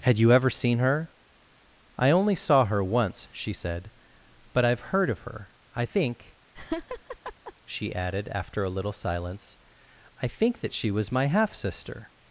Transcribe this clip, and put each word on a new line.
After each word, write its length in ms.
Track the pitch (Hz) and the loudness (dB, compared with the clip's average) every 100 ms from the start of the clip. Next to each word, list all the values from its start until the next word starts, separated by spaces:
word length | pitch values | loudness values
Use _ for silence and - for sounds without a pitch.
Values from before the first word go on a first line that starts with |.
Had 160 | - 107 | 4 6
you 140 | 113 | 8
ever 180 | 123 127 | 8 6
seen 300 | - 120 117 | 0 0 2
her?"" 320 | 127 147 160 _ _ _ _ _ _ _ _ - | 2 0 -4 _ _ _ _ _ _ _ _ 0
I 100 | 131 | 4
only 240 | 175 208 | 4 4
saw 320 | 196 - 139 | 0 4 4
her 180 | 110 104 | 4 2
once," 440 | 95 117 101 - - | 2 2 0 -4 -14
she 220 | - - | -8 -6
said," 400 | - 87 85 92 - - - - - - | -4 -4 -6 -8 -20 -20 -20 -20 -20 -4
but 100 | 127 | 0
I've 320 | 120 123 - | 2 0 -2
heard 140 | 190 175 | 0 0
of 140 | 98 | -2
her. 260 | - 110 101 _ _ | -8 -12 -14 _ _
I 100 | - | -6
think," 520 | 120 208 139 120 - _ _ - - 330 - 494 - 508 - - - - | -2 0 0 -4 -14 _ _ -20 -8 -8 -6 -14 -14 -14 -14 -14 -20 -20
she 280 | - - 104 | -14 -8 -6
added 360 | - 90 95 104 | -4 -4 -4 -4
after 320 | 98 - - | -8 -6 -4
a 60 | 95 | -2
little 240 | 95 98 | -2 -4
silence," 640 | - 92 87 87 98 - - - _ - - - - | -4 -4 -4 -4 -8 -12 -16 -20 _ -20 -20 -20 -8
I 80 | 127 | -8
think 320 | - 233 233 | 0 -2 0
that 120 | - | -6
she 160 | - 110 | -4 -2
was 220 | 101 104 | -2 -2
my 140 | 127 | -2
half 280 | 139 170 214 | 0 0 0
sister." 580 | - 101 - - - 110 _ _ | -2 -6 -6 -10 -12 -16 _ _